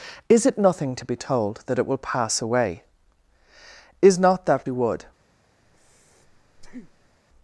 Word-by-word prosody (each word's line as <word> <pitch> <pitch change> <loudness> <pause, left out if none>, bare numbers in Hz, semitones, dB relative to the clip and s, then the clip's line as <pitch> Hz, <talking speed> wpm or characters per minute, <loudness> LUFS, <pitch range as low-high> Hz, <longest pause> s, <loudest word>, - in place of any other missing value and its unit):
Is 230 +3 +6
it 260 - 0
nothing 175 -10 +1
to 120 - -12
be 125 - -5
told 115 -5 -4
that 125 - -3
it - - 0
will 135 -1 -3
pass 120 -3 -2
away? 120 -5 -2 1.2
Is 195 -1 +8
not 185 0 +2
that 135 - +1
you 130 - -5
would? 125 -2 -3
130 Hz, 130 wpm, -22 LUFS, 120-185 Hz, 1.2 s, Is